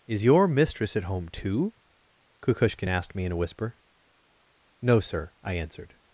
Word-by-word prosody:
"Is 110 -2 -3
your 160 +11 +8
mistress 140 - +1
at 110 - 0
home, 90 -2 -6
too?" 105 - -2 0.7
Kukushkin 95 - +1
asked 90 -1 -2
me 95 -2 -4
in 90 - -4
a - - -3
whisper. 85 +7 -5 1.0
"No, 120 -2 +5
sir," 95 - -6
I 95 - -4
answered. 85 -2 -8
100 Hz, 155 wpm, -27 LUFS, 90-120 Hz, 1.0 s, your